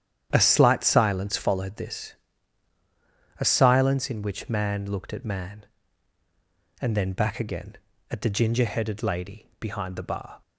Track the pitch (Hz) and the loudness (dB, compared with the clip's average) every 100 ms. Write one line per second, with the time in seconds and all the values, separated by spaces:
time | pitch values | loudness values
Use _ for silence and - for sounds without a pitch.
0 | _ _ _ 123 - - 127 127 - 127 | _ _ _ 2 4 6 6 6 4 4
1 | 107 95 101 - - 95 98 101 92 - | 4 0 -2 -2 0 0 -2 -6 -8 -8
2 | - - _ _ _ _ _ _ _ _ | -12 -18 _ _ _ _ _ _ _ _
3 | _ _ _ - - - 127 127 135 135 | _ _ _ -4 0 6 6 6 4 0
4 | - 110 104 - - 110 104 101 98 101 | -2 -4 -4 -4 -4 -2 0 -2 -2 -4
5 | - - 113 95 90 104 - _ _ _ | -4 -8 -4 -4 -6 -12 -18 _ _ _
6 | _ _ _ _ _ _ _ _ 123 104 | _ _ _ _ _ _ _ _ -2 0
7 | 95 92 107 - 107 85 - - _ _ | 0 0 -2 -2 -6 -6 -8 -18 _ _
8 | _ 101 113 98 113 120 113 - 110 101 | _ -4 -2 2 2 2 0 0 -4 -2
9 | 107 90 92 98 _ _ 104 104 92 92 | -2 -2 -6 -12 _ _ -8 -6 -6 -6
10 | 92 92 - - _ | -6 -6 -8 -18 _